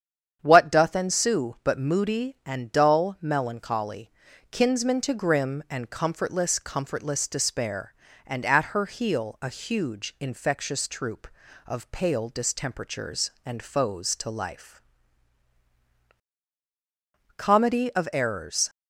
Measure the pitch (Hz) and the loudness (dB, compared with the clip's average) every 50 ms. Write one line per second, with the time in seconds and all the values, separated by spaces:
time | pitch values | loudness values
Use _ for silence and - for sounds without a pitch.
0 | _ _ _ _ _ _ _ _ - 147 160 175 165 156 170 156 160 160 - 185 | _ _ _ _ _ _ _ _ 6 10 10 10 10 8 4 6 6 6 2 -4
1 | 185 185 - - - 233 226 165 123 117 - _ _ 139 - - 135 143 165 196 | -2 -2 -2 0 0 2 2 2 0 -2 -8 _ _ 0 0 0 0 0 0 0
2 | 202 208 220 226 247 262 269 _ _ - 135 131 123 110 - 147 147 151 151 160 | 0 0 -2 -4 -4 -6 -8 _ _ -10 -8 -8 -8 -2 2 4 6 6 6 4
3 | 175 202 190 _ 165 151 147 139 127 117 117 113 - - 117 110 107 107 101 98 | 2 -2 -6 _ -4 0 0 0 0 -2 -6 -10 -6 -4 -2 -2 -2 -4 -8 -12
4 | 113 _ _ _ _ - - - _ _ - - 240 247 254 240 233 254 254 262 | -16 _ _ _ _ -20 -20 -20 _ _ 0 2 2 2 4 0 0 0 0 0
5 | - - 262 208 - 170 156 143 135 131 135 147 - _ 151 127 120 - - - | -2 -2 -4 0 2 2 4 4 2 0 -4 -8 -10 _ -8 -8 -8 -8 -6 -2
6 | 170 160 165 - 185 - - 180 175 165 - - _ - - 139 139 - - - | -2 -2 -2 -2 -4 -2 0 -2 0 0 -2 -4 _ -4 -6 -6 -4 -4 -6 -6
7 | - 147 143 139 - - - 143 - - _ 143 120 110 98 95 - - _ _ | -4 -4 -4 -4 -6 -6 -4 -4 -4 -2 _ -4 -4 -4 -4 -8 -8 -12 _ _
8 | - - - - _ - 135 127 117 110 139 147 156 - - 208 202 - - - | -20 -20 -20 -20 _ -8 -8 -4 2 4 4 4 4 2 -2 -2 -2 -2 -4 -4
9 | 240 220 165 123 110 107 104 _ - 131 - - - - 233 220 170 127 107 101 | -2 0 0 0 -2 -4 -10 _ -10 -10 -8 -10 -6 -4 -2 -2 -2 -4 -6 -8
10 | - - _ _ 143 131 117 - - 151 139 - - - 143 - - - - - | -10 -12 _ _ -8 -8 -8 -2 -2 -2 -2 -2 -4 -6 -4 -6 -6 -6 -6 -6
11 | 139 117 104 _ - - - _ - - - - _ - 123 123 - _ - - | -6 -6 -6 _ -16 -20 -20 _ -20 -20 -20 -20 _ -10 -10 -10 -10 _ -6 -2
12 | 185 175 147 113 113 117 _ 123 120 - - - - 131 - - 110 - - - | -2 0 0 -2 -4 -6 _ -4 -4 -4 -4 -4 -6 -8 -6 -8 -10 -10 -8 -10
13 | 104 82 - - - - _ _ _ - 202 113 - - - 143 131 107 98 85 | -8 -8 -4 -6 -6 -6 _ _ _ -10 -10 -10 -12 -4 0 0 0 0 -2 -4
14 | 92 - - _ - 120 110 110 95 87 - - - - - - _ _ _ _ | -4 -4 -4 _ -6 -8 -6 -6 -6 -6 -8 -14 -20 -20 -20 -20 _ _ _ _
15 | _ _ _ _ _ _ _ _ _ _ _ _ _ _ _ _ _ _ _ _ | _ _ _ _ _ _ _ _ _ _ _ _ _ _ _ _ _ _ _ _
16 | _ _ _ _ _ _ _ _ _ _ _ _ _ _ _ _ _ _ _ _ | _ _ _ _ _ _ _ _ _ _ _ _ _ _ _ _ _ _ _ _
17 | _ _ _ _ _ _ _ - - - 202 214 233 240 247 240 247 240 - 185 | _ _ _ _ _ _ _ -6 4 6 6 6 6 4 2 0 -2 0 0 -2
18 | 165 - - 139 127 113 104 90 80 76 - - - - _ _ _ | -2 0 0 0 0 0 -2 -4 -8 -6 -2 -2 -2 -4 _ _ _